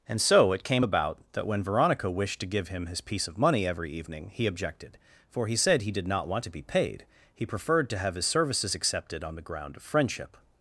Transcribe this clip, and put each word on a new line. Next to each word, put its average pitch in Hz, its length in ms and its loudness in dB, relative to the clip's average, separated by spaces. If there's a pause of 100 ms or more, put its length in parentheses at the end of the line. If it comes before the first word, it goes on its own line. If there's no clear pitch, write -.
And 113 140 -2
so 139 300 8
it 95 120 0
came 127 200 2
about 90 380 2 (140)
that 110 120 -4
when 101 180 0
Veronica 110 460 2
wished 92 300 -2
to - 60 -4
give 92 240 -2
him 90 160 -6
his 87 160 -8
piece - 260 -4
of 80 100 -12
money 117 300 4
every 85 240 -4
evening 80 380 -8
he 113 180 -2
objected; 90 500 -6 (320)
for 117 180 -4
he 113 80 -2
said 156 260 4
he 104 100 -2
did 95 160 -2
not 92 200 0
want 104 180 -2
to - 80 -10
be 78 100 -10
paid; 82 440 -2 (300)
he 117 100 -4
preferred 143 440 0
to 104 80 -4
have 92 180 -2
his 87 120 -4
services 139 480 0
accepted 85 480 -4
on 80 120 -8
the 82 60 -10
ground 73 360 -10
of - 60 -18
friendship. 123 540 0 (240)